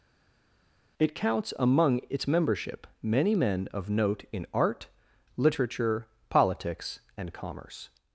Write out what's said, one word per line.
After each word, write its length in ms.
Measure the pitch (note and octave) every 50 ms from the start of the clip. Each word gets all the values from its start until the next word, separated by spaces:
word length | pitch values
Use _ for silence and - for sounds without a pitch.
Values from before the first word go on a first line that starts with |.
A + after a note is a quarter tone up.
| _ _ _ _ _ _ _ _ _ _ _ _ _ _ _ _ _ _ _ _
It 160 | D#3+ D3+ -
counts 380 | - G3+ A3 A3+ A3 - - - -
among 420 | B2 B2 C3 D3+ E3 C#3+ B2 B2 - -
its 180 | C3+ C3+ -
membership 600 | - D3+ F3 E3+ C3 G#2 - - - - - - - _ _
many 320 | - A2 G#2+ B2+ E3 G#3 A3
men 340 | F#3+ C3+ G#2 F#2+ F#2 F#2+ -
of 180 | - G2+ F2+ G2+
note 340 | G#2 G#2+ A2 G2+ G#2 - - _
in 140 | - F#2+ - - -
art, 340 | A2+ D3 G3+ A#3 - - - _ _ _ _ _ _ _ _ _
literature, 720 | - B2+ D3+ C#3+ - B2+ A2+ - - A#2 A2+ A2 A2+ A#2+ _ _ _ _ _
politics 680 | - D3+ B2 F#2 F#2 - - F2 E2+ - - - - - _ _ _ -
and 160 | F#2 E2+ -
commerce. 560 | - - F2+ - - - - - - - - _ _ _ _